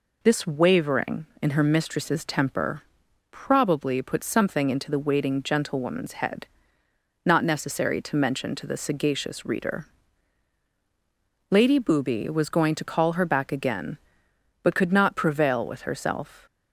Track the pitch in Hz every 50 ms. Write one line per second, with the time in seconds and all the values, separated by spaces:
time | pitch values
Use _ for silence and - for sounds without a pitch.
0 | _ _ _ _ _ 226 226 - - 170 147 143 170 180 190 175 151 147 135 120
1 | - - - - 160 _ _ _ - 151 139 151 147 147 151 160 160 - - 156
2 | - - 143 160 - - - 151 139 131 _ - 76 - 156 151 _ _ _ _
3 | _ _ _ _ _ _ - - - - 269 269 254 190 165 143 - 135 127 127
4 | - - - - - - - 226 202 190 - 151 143 135 127 143 - - 147 143
5 | 143 147 139 143 139 139 135 135 131 - 151 147 147 - - 135 123 104 78 -
6 | - - - - - - - - - _ _ _ _ _ _ _ _ _ _ _
7 | _ _ _ _ _ 170 170 160 - 165 151 147 - - - - 135 - - -
8 | - - - 147 139 120 135 - - - - - - 147 139 - - - 151 139
9 | - 147 139 - - - - - - - 123 - - - - - 156 _ _ _
10 | _ _ _ _ _ _ _ _ _ _ _ _ _ _ _ _ _ _ _ _
11 | _ _ _ _ _ _ _ _ _ _ 190 202 240 254 285 285 233 - 165 143
12 | 131 147 120 104 - - 156 160 151 - - 170 160 156 156 - - - - -
13 | 160 165 165 175 185 165 156 135 135 - 147 139 - 131 113 92 71 - 156 -
14 | _ _ _ _ _ _ _ _ _ _ _ _ _ 175 - - 196 175 190 196
15 | 202 - - - - 160 143 143 156 135 127 120 110 - 107 - - - 135 -
16 | - - - - 156 - - - - _ _ _ _ _